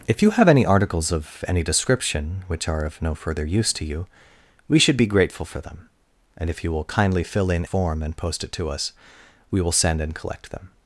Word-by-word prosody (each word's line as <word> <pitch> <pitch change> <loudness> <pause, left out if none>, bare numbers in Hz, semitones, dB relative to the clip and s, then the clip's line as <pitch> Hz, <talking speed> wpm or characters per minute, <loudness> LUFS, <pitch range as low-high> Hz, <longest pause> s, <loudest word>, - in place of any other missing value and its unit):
If - - +1
you 215 - +7
have 230 -4 +6
any 135 -8 +7
articles 95 -4 +2
of 80 -3 -6
any 90 -1 0
description 80 +4 0
which 80 -2 -5
are 80 -2 -2
of 75 +2 -10
no 80 -1 -2
further 80 0 -6
use 110 +8 +2
to - - -7
you, 80 +4 -7 0.6
we 155 - +5
should 155 -3 +6
be 120 - +5
grateful 100 -3 +1
for - - -11
them, - - -18 0.5
and 80 - -5
if - - -7
you 85 - -3
will 80 -1 -4
kindly 95 -2 +1
fill 95 +2 -1
in 85 0 -1
form 85 -4 -3
and 80 +2 -7
post 85 -1 -5
it - - -11
to - - -5
us, - - -4 0.6
we 95 - 0
will 85 -1 -1
send 80 -1 +3
and 80 0 -5
collect - - -11
them. 95 - -14
85 Hz, 225 wpm, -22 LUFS, 80-100 Hz, 0.6 s, you